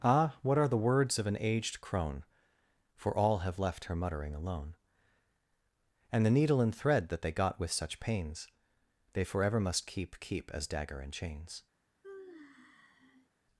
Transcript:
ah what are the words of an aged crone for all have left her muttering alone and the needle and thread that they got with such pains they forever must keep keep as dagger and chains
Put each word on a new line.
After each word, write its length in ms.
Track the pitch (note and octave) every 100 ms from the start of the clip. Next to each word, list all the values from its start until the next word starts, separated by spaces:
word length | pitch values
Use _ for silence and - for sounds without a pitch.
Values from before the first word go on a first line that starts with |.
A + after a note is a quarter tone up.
ah 340 | A#2+ C#3+ D#3+ -
what 160 | C3 C#3
are 100 | D3
the 100 | A#2
words 420 | A2+ C3+ C3 -
of 80 | G#2
an 100 | G2+
aged 400 | A2 A2+ - -
crone 440 | - G2 D#2 C#2 - _ _ _ _ _ _
for 200 | _ -
all 240 | G#2 G#2 G#2+
have 200 | F2+ F2
left 260 | F#2+ -
her 100 | -
muttering 380 | E2+ F2 D#2 D2
alone 400 | D2 F2 E2+ D2+ D#2+ _ _ _ _ _ _ _ _ _ _ _ _ _
and 140 | A#2
the 60 | A2
needle 280 | B2+ D3+ C#3
and 140 | A2+
thread 360 | - D3 C#3 E2
that 120 | E2+
they 100 | E2
got 280 | D#2+ F#2+ -
with 120 | E2+
such 280 | - D#2+ -
pains 480 | - A2 D#2 D#2 - _ _ _ _ _ _
they 100 | -
forever 360 | F#2+ G2 G2+ A2+
must 260 | F#2 E2+
keep 340 | - - F2 -
keep 300 | - F#2 -
as 100 | D2
dagger 340 | C#2+ D#2 D2 C#2+
and 140 | C#2
chains 480 | - F2 D2+ D#2+ - _ _ _ _ G4 G4 F#4 E4 C#4+ C4 C4 _ _ _ C4 _ _ _ _